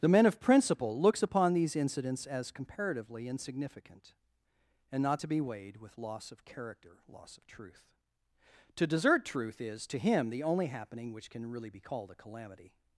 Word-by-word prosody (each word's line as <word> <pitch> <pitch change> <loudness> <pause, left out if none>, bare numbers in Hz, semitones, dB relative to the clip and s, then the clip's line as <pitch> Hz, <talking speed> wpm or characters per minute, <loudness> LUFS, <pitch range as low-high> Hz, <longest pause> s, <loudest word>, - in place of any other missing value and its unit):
The 155 - +5
men 205 +5 +9
of 215 - +4
principle 255 - +4
looks 210 +2 +5
upon 190 -4 +4
these 165 -3 +1
incidents 135 -3 -2
as 130 -3 -6
comparatively 125 - -7
insignificant, 135 +2 -10 0.8
and 135 0 -1
not 145 +1 +1
to 170 - -8
be 155 0 0
weighed 105 -7 -8
with 110 -1 -20
loss 110 -3 -10
of - - -22
character, - - -14
loss - - -19
of - - -34
Truth. - - -20 0.8
To 170 - +2
desert 160 - +4
Truth 110 -5 -6
is, 110 -1 -8
to 140 - -5
him, 205 - +2
the 125 +5 -6
only 170 +3 +1
happening 120 -3 -10
which 110 0 -14
can 115 0 -10
really 120 -2 -10
be 100 -1 -20
called 110 -5 -9
a - - -20
calamity. 110 -3 -17
130 Hz, 180 wpm, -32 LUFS, 115-160 Hz, 0.8 s, men